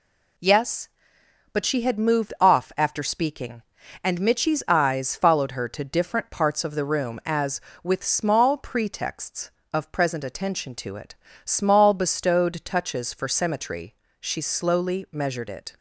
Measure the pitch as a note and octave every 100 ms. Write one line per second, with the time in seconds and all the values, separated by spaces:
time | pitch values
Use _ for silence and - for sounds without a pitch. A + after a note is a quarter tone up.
0 | _ _ _ _ F3+ G3+ A#3+ - - _
1 | _ _ _ _ _ G#3 - C4 A#3+ G#3
2 | A3 A#3 G#3+ - F#3 C#3+ - - D3+ -
3 | C#3 - D#3 - A#2+ A#2 _ _ - -
4 | F#3 F3 G3+ A#3+ D#4+ D4+ - E3 C#3 C3
5 | C3 - F3 D#3 C3+ B2+ A#2+ - C#3 E3
6 | F3 A#3 - - D3+ - D#3 D3 C#3+ D3+
7 | B2 A#2 - D3+ C#3+ - - - F3 F#3
8 | - - G#3 G#3+ B3+ C#4+ - A#3+ G#3+ -
9 | - - - - - _ _ D#3 - -
10 | E3+ D#3+ C3+ - G3 F#3+ - A#2+ G#2 G2+
11 | - - _ - - - G3+ G3+ G#3 F#3+
12 | F#3 - F3+ F3 F3 E3+ - F#3 - B2+
13 | A#2+ - C3+ - F3 D3+ - F2 F2 _
14 | _ _ - - - - E3+ F3 F3+ F#3
15 | - D3 C#3+ B2 A2 F#2 - _